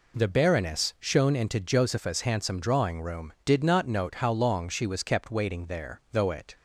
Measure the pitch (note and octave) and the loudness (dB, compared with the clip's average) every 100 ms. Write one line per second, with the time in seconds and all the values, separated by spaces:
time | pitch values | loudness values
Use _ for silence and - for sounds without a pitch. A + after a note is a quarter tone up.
0 | _ A#2 G#2+ B2+ E3 D3 F2 D#2 - - | _ -2 2 4 4 4 2 -2 -4 -4
1 | - D3 C3+ C#3+ G#2+ A2+ F2+ B2+ B2+ A2 | 2 4 4 2 0 -2 2 2 2 -2
2 | - E2 B2+ A2 - F#2+ G2 C3+ G2+ E2 | -4 -2 -2 -2 -2 -4 0 0 0 -2
3 | E2+ E2+ D#2 - - C#3 D#3 F3+ C3+ G#2 | -6 -8 -10 -8 2 2 4 2 0 -2
4 | F2+ - B2 A2+ B2 F#2+ E2+ - A2 F#2 | -2 -2 -2 2 0 0 -4 -4 -4 -4
5 | - A2+ - A2 G#2 F2 E2+ F2 C#2+ - | -2 -2 -2 -4 -2 -4 -8 -8 -10 -14
6 | _ A2 G2 D#2 - - | _ 0 0 -2 -12 -20